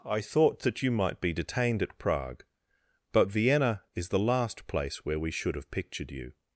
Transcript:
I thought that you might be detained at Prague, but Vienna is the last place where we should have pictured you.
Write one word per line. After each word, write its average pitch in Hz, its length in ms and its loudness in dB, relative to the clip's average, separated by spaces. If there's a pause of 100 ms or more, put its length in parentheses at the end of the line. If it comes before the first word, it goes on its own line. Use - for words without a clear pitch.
I 107 160 0
thought 147 400 4
that - 200 0
you 131 80 0
might 104 320 0
be 90 100 0
detained 104 520 -2
at - 160 -6
Prague, 67 440 -2 (680)
but 101 180 4
Vienna 117 540 2 (100)
is - 160 -6
the 98 100 2
last 120 460 0
place - 400 -4
where 78 140 -2
we 80 100 -2
should 80 240 -2
have 73 160 -8
pictured - 420 -8
you. 64 220 -10 (220)